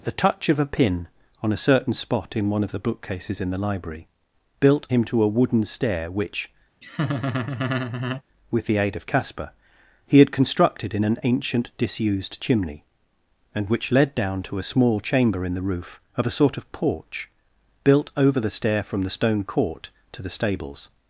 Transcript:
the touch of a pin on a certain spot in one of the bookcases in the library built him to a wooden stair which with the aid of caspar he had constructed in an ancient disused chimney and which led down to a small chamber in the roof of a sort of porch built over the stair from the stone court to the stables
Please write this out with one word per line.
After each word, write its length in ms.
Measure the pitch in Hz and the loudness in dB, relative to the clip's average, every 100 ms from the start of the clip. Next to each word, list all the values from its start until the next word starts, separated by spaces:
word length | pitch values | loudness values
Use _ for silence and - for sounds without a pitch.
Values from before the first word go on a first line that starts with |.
the 80 | - | -6
touch 380 | - 196 - - | 0 0 0 0
of 100 | 147 | 0
a 60 | |
pin 420 | 143 - 117 90 85 _ _ _ | 0 2 2 2 -6 _ _ _
on 100 | 107 | -4
a 100 | 104 | 0
certain 300 | - 131 - | 4 4 2
spot 420 | 110 - 117 - | -4 -2 -4 -2
in 140 | 117 101 | -4 0
one 140 | 104 | 0
of 80 | 101 | -2
the 80 | 101 | -4
bookcases 600 | 117 110 - 92 - 101 | -6 -6 -8 -10 -6 -6
in 120 | 92 | -4
the 80 | 92 | -2
library 480 | 101 98 85 80 - _ _ _ _ _ | -2 -4 -8 -12 -16 _ _ _ _ _
built 260 | 139 147 - | 4 4 2
him 180 | 123 | 0
to 160 | 110 120 | 2 2
a 60 | 107 | 2
wooden 360 | 107 127 117 | 2 2 2
stair 480 | 104 - 127 87 85 | 0 -2 -2 -2 -4
which 380 | 95 101 - - _ _ _ - - 139 139 139 127 120 120 127 131 123 120 127 135 _ _ _ | -4 -4 -6 -12 _ _ _ -14 -6 -4 -2 -4 -4 -6 -4 -4 -4 -4 -6 -6 -6 _ _ _
with 160 | 117 - | -4 0
the 120 | 104 | 2
aid 180 | 101 - | 2 -2
of 100 | - | -2
caspar 460 | 139 - - 76 _ _ _ _ _ _ | -2 -2 -10 -12 _ _ _ _ _ _
he 100 | 139 | 8
had 140 | 139 | 8
constructed 640 | - 131 - 175 - 104 104 | 6 0 4 2 2 -6 -2
in 80 | |
an 160 | 107 117 | 0 0
ancient 480 | 123 131 - 120 - - | 0 0 0 -2 -4 -4
disused 600 | 117 - 107 98 92 - | -4 0 0 0 -4 -8
chimney 440 | - 113 87 73 _ _ _ _ _ _ _ | 0 2 0 -8 _ _ _ _ _ _ _
and 160 | 107 101 | -8 -2
which 220 | 113 - | -2 2
led 240 | 127 143 123 | 2 2 0
down 260 | 95 95 | -2 -4
to 160 | - 98 | -6 -6
a 60 | |
small 360 | - 131 123 107 | -2 2 2 2
chamber 460 | - 135 120 92 90 | 0 2 2 0 -4
in 80 | |
the 80 | 92 | -4
roof 400 | 95 90 - - _ - | -4 -4 -8 -18 _ -4
of 80 | 120 | -4
a 100 | - | 2
sort 220 | 143 - | 2 0
of 140 | - | -14
porch 580 | - 160 85 - - - _ _ _ _ _ | -4 -2 -4 -10 -14 -14 _ _ _ _ _
built 260 | 139 139 - - | 4 4 2 2
over 220 | 139 135 | 2 4
the 100 | 107 | -2
stair 320 | - 113 107 | -2 0 0
from 200 | 98 104 | -2 -4
the 80 | 92 | -2
stone 340 | - 117 107 | 0 0 0
court 480 | 95 - 95 - - _ _ | 0 -2 -2 -4 -16 _ _
to 100 | - | -10
the 80 | 95 | -8
stables 580 | - 110 95 73 71 - _ | -4 -2 -2 -6 -12 -18 _